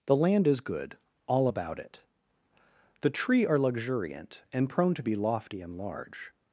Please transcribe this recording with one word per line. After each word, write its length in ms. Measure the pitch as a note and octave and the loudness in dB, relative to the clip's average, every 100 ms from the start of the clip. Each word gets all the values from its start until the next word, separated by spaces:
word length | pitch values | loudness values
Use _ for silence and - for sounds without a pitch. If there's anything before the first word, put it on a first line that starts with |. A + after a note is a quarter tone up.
| - | 4
The 80 | |
land 320 | C#3 E3+ G#3 D#3+ | 4 6 4 4
is 140 | C3 | 2
good, 360 | - D#2+ C2+ - _ _ - | -2 -6 -8 -14 _ _ -2
all 200 | B2+ | 2
about 340 | B2+ G2+ E2 D#2+ | 2 0 -8 -10
it. 220 | - - _ _ _ _ _ _ _ _ _ _ | -12 -20 _ _ _ _ _ _ _ _ _ _
The 80 | D3 | -2
tree 360 | - - B3+ | 0 2 2
are 140 | A3+ D3 | 4 2
luxuriant 840 | C3 A#2+ A#2+ B2+ E2 C#2+ E2+ - _ | 2 0 -2 -4 -4 -8 -14 -20 _
and 160 | B2+ C3+ | -2 0
prone 260 | - F3+ | 2 0
to 80 | E3+ | 0
be 120 | A#2 | -2
lofty 460 | G#2 A2 A2+ - G2+ | -2 -2 -2 -6 -12
and 160 | F2 F2 | -10 -10
large. 560 | G2 D2 B1+ - - _ _ | -8 -10 -12 -16 -18 _ _